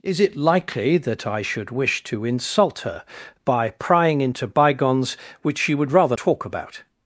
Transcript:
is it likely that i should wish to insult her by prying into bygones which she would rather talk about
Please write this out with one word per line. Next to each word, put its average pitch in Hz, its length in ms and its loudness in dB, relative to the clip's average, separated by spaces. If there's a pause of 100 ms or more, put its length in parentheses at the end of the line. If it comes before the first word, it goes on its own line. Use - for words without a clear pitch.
is 180 160 -2
it - 160 2
likely 156 600 2
that 123 300 -4
i 107 160 -4
should - 260 -6
wish 127 340 -4
to 107 200 -6
insult 127 560 0
her 85 240 -8 (400)
by 117 260 0
prying 165 520 2
into 127 260 -2
bygones 131 720 2 (240)
which 151 160 -2
she - 160 0
would 143 180 -2
rather 156 240 4
talk - 280 -2
about 90 400 -10 (220)